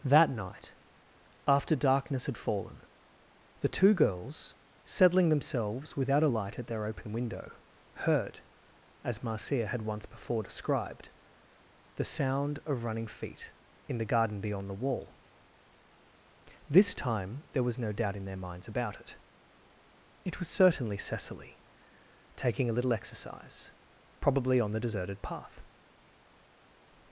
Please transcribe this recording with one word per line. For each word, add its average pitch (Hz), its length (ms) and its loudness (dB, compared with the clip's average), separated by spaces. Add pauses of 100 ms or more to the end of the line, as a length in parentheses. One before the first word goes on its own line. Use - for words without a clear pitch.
That 143 280 6
night, 104 420 -8 (720)
after 143 300 4
darkness 135 500 2
had 127 120 -2
fallen, 98 440 -4 (760)
the 143 100 0
two 202 240 6
girls, 113 600 0 (280)
settling 180 460 4
themselves 135 680 0
without 139 280 2
a 160 40 4
light 107 320 0
at 120 100 -8
their 110 180 -2
open 107 260 -6
window, 110 440 -6 (360)
heard, - 480 -2 (640)
as - 220 -2
Marcia 113 420 0
had 107 160 -4
once 107 240 -4
before - 380 -4
described, 104 680 -4 (880)
the 127 80 -2
sound 143 600 0
of 123 200 -2
running 113 240 -2
feet - 480 -10 (340)
in 131 80 -2
the 113 80 0
garden 107 380 2
beyond 98 280 -2
the 98 120 -6
wall. 117 340 -4 (1500)
This 175 260 6
time 113 500 -2 (100)
there 131 100 2
was 120 140 0
no 110 160 -4
doubt 101 240 -2
in 98 80 -8
their 95 100 -6
minds 92 320 -8
about 110 320 -4
it. - 160 -18 (1080)
It - 140 -6
was 180 100 0
certainly 127 480 4
Cecily, - 640 -4 (760)
taking 123 340 0
a 110 40 0
little 123 180 2
exercise, - 800 -4 (480)
probably 127 400 4
on 104 120 0
the 110 80 -2
deserted 98 420 -4
path. - 400 -10 (1500)